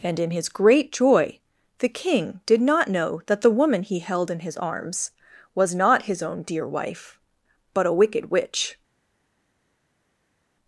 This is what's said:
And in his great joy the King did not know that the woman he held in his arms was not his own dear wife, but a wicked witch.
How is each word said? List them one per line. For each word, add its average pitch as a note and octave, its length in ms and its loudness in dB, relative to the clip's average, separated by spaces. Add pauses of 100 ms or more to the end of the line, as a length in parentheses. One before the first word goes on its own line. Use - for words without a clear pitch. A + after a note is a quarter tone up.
And E3+ 160 -4
in E3 120 -2
his E3+ 180 -6
great B3+ 420 4
joy B3 480 2 (400)
the B3 100 0
King A#3+ 560 -4
did A3+ 160 4
not D4 280 2
know E3 360 -2
that G#3 160 0
the A#3+ 80 6
woman A3+ 320 2
he F#3 180 -6
held F3 300 -4
in E3+ 120 -6
his E3 160 -10
arms - 540 -8 (440)
was F#3 180 2
not F#3+ 300 2
his G3 180 -6
own E3 220 -8
dear D#3+ 240 -6
wife, - 520 -10 (540)
but F#3 140 0
a E3+ 60 0
wicked G#3 360 2
witch. - 480 -4 (1900)